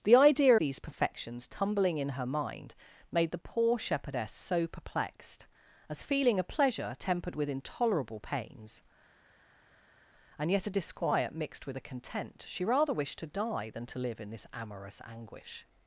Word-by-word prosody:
The 225 +4 +10
idea 275 -1 +9
these 140 -4 +2
perfections 120 +1 -1
tumbling 195 -4 +1
in 140 -1 -2
her 130 -2 -4
mind 150 +3 -4 0.4
made 165 -1 +2
the 175 -1 -8
poor 230 +1 +2
shepherdess - - -2
so 170 -2 +4
perplexed, - - -4 0.4
as - - 0
feeling 275 -7 +3
a 185 - +1
pleasure 270 -3 +1
tempered 180 -1 -2
with 150 -1 -2
intolerable 135 - -1
pains, 110 -4 -4 1.5
and 150 +4 -1
yet 200 0 +2
a 210 - -2
disquiet 185 -4 +2
mixed 155 -2 -4
with 135 -1 -6
a - - -9
content, 135 - -6
she 180 - -4
rather 275 +5 +3
wished 145 -7 -3
to 165 - -7
die 200 - -3
than 115 +2 -9
to 125 - -3
live 120 -3 -4
in 105 0 -10
this 115 - -3
amorous 100 -3 -7
anguish. 115 -1 -13
160 Hz, 160 wpm, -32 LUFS, 125-210 Hz, 1.5 s, The